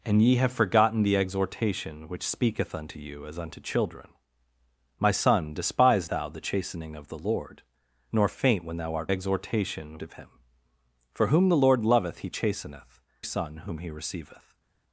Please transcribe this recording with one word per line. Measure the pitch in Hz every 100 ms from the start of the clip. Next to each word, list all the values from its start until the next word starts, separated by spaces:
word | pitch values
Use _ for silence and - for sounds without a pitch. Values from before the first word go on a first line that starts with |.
And | - 107
ye | 117 123
have | 127
forgotten | - 101 107 113 110
the | 104
exhortation | 98 92 95 95 - - 90 - 76 78
which | 87 -
speaketh | - 120 107 95
unto | 82 76 76
you | 73 73 73
as | 80
unto | 82 -
children, | - 123 98 69 - _ _ _ _ _ _ _ _ _
My | 104
son, | 98 131 104 78
despise | 76 - - 127 107 85
thou | 78 78
the | 80
chastening | - 101 90 85 80 76
of | 73
the | 78
Lord, | 92 107 73 - _ _ _ _ _
nor | 113 101
faint | - 135 98
when | 82 85
thou | 82
art | 80 82
exhortation | 95 95 95 - 110 95 - 76 80
of | -
him: | - - _ _ _ _ _ _ _ _
for | - 104
whom | 156 190
the | 165
Lord | 131 127
loveth | 110 120 90 -
he | 95
chasteneth, | - - - 80 71 - _ _ _
son | - 104 78 78
whom | 85 78
he | 85
receiveth. | 78 - 90 76 - _ _ _ _ _